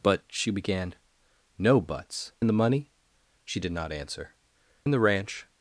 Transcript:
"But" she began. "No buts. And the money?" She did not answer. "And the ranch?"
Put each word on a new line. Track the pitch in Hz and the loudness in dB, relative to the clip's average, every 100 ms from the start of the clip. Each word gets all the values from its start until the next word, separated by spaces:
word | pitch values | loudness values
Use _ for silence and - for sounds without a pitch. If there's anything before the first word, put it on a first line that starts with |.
"But" | 101 95 _ | 4 2 _
she | - 113 | -4 -4
began. | 101 101 92 92 - _ _ _ _ _ - | -2 -2 -4 -4 -10 _ _ _ _ _ 0
"No | 101 131 | 4 4
buts. | 85 78 - - - _ | 2 -8 -8 -12 -12 _
And | 117 | 2
the | |
money?" | 110 113 135 143 _ _ _ _ _ | 4 2 2 -4 _ _ _ _ _
She | - - | -8 -6
did | 90 | -4
not | 85 80 | -4 -6
answer. | 76 - - 73 _ _ _ _ _ | -8 -10 -12 -14 _ _ _ _ _
"And | 147 | -2
the | 139 | 4
ranch?" | 110 98 98 - - _ | 4 2 -2 -12 -16 _